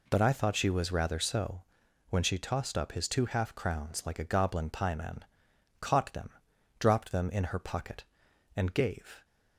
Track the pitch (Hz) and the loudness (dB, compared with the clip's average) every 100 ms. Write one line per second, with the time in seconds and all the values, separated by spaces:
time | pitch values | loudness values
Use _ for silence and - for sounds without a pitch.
0 | _ 101 110 135 107 101 98 90 87 90 | _ 4 4 4 0 2 2 2 0 0
1 | 80 80 - 113 92 92 _ _ _ _ | 2 0 0 0 -2 -8 _ _ _ _
2 | _ 92 85 92 - 131 - 87 73 90 | _ 0 2 -2 -2 -2 0 -4 -4 -4
3 | - - 123 117 113 - 90 80 76 - | -2 0 0 0 -2 -2 -2 -2 -4 -6
4 | - - 82 98 95 85 78 - 95 80 | -6 -6 0 2 2 0 -4 -2 -2 -2
5 | 82 - - _ _ _ _ _ - 143 | -6 -10 -14 _ _ _ _ _ 2 2
6 | - - - - _ _ _ _ 113 110 | 2 -10 -12 -18 _ _ _ _ 4 4
7 | - 92 90 101 92 92 - 87 - - | 2 -2 0 0 -2 -4 -4 -6 -6 -14
8 | - _ _ _ _ - 92 - 127 - | -16 _ _ _ _ -2 0 2 0 -2
9 | - - _ _ _ | -16 -20 _ _ _